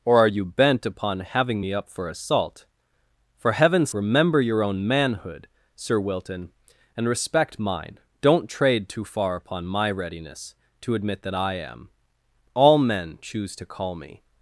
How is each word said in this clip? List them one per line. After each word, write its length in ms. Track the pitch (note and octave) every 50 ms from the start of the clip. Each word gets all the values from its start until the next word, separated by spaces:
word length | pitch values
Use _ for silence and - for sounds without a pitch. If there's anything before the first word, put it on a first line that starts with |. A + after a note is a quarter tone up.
| _
Or 160 | A#2+ A#2+ A#2
are 80 | A2
you 160 | G#2+ G2 G2+ G2
bent 400 | F2+ - - C3+ C#3+ C3+ B2 -
upon 340 | A2 F2+ - - G#2 F#2+ F#2
having 400 | F2+ - - B2+ C3 B2 A2+ G#2
me 160 | G2 F#2+ G2
up 160 | G2+ - -
for 180 | - - F2+ E2
assault? 580 | D#2+ - - - D3+ A#2+ E2+ - _ - - _ _ _ _ _ _ _ _ _ _ _ _ _ _
For 160 | _ - A#2
heaven's 380 | G#2+ G#2 D#3 E3+ F3 F3+ D#3 - -
remember 460 | G#2 G2+ G#2 A#2 C#3+ D#3+ F3 D#3 D3
your 220 | B2+ A2+ A2 A2
own 240 | G#2 G2+ G2 F#2+ G2
manhood, 600 | G#2+ C3 C#3+ C#3+ C3 A2+ F#2 - F#2 D#2+ C#2+ - _ _ _ _ _ _
Sir 260 | - - - A#2+ G#2+
Wilton, 500 | G2 G2 F#2+ F#2 - - F#2+ F2+ F2+ F2 _ _ _ _ _ _ _ _ _
and 100 | - A#2
respect 520 | A#2 A#2+ - - - - D#3+ D#3 - - -
mine; 420 | G#2+ G2+ F#2 D#2+ D#2+ - - - _ _ _ _
don't 260 | - C#3+ D#3+ E3+ - -
trade 400 | - - C#3 C3+ B2 A2 G2 -
too 160 | - A2+ G2+
far 320 | - - G#2+ G2+ F#2 F2+
upon 300 | F2 _ - F#2 F2+ F2
my 240 | F2+ F#2+ G2+ G#2+ G#2+
readiness 640 | G2 F#2 F2+ E2+ E2+ E2 D#2+ C#2+ - - - - _ _ _ _ _ _
to 140 | - - A#2
admit 260 | G#2+ G2+ G#2 G2 -
that 140 | - G2 F#2+
I 240 | F#2 F#2+ F#2+ F#2+ F2+
am 320 | D#2 B1 A#1 A#1+ F2+ - _ _ _ _ _ _ _ _ _ _ _ _ _
all 240 | B2 C#3 D3 D3+ D3
men 400 | C#3 A#2 G#2+ F#2+ E2+ D#2+ D#2 -
choose 340 | - - - G#2+ G2+ F#2+ -
to 100 | - F#2
call 280 | _ - - F#2+ F#2 F2+
me. 280 | E2 C#2+ C#2+ - - _ _ _ _